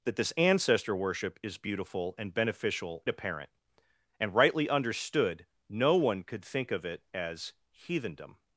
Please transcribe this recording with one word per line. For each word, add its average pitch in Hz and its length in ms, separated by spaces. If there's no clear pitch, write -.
That 117 100
this - 160
ancestor 165 640
worship 92 480
is 95 140
beautiful 95 600
and 101 160
beneficial 101 760
apparent, 80 420
and 104 140
rightly 147 340
understood 120 800
no 127 280
one 110 280
could 104 200
think 131 280
of 87 120
it 85 280
as 85 400
"heathendom." 104 500